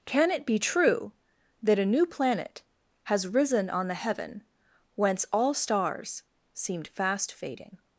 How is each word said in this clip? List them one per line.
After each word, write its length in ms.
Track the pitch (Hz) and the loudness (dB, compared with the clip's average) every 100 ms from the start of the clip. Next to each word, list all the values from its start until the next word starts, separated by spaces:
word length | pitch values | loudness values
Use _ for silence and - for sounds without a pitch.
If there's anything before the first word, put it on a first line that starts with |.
Can 260 | - 262 330 | 0 2 2
it 140 | 349 | 0
be 120 | - 214 | 0 0
true 560 | - 349 311 165 208 _ _ _ _ _ | 0 4 4 2 -4 _ _ _ _ _
that 160 | 220 202 | 2 4
a 80 | 196 | 4
new 200 | 254 339 | 4 2
planet 560 | - 262 214 - - _ _ _ _ | 2 0 0 -4 -14 _ _ _ _
has 240 | - 208 185 | -2 0 2
risen 400 | 233 285 240 190 | 2 2 0 0
on 200 | 180 185 | -2 -2
the 60 | |
heaven, 500 | 180 226 - 80 208 _ _ _ _ _ - | -4 -4 -4 -8 -12 _ _ _ _ _ 0
whence 300 | 202 190 - | 0 2 0
all 200 | 208 262 | 2 2
stars 680 | 285 - 208 175 - - - _ _ _ | 0 0 0 0 -4 -10 -12 _ _ _
seemed 340 | - - 175 151 | -6 -4 -4 -8
fast 440 | - 190 196 - | -4 -2 -2 -4
fading? 460 | - 160 123 - 190 _ | -6 -12 -12 -16 -20 _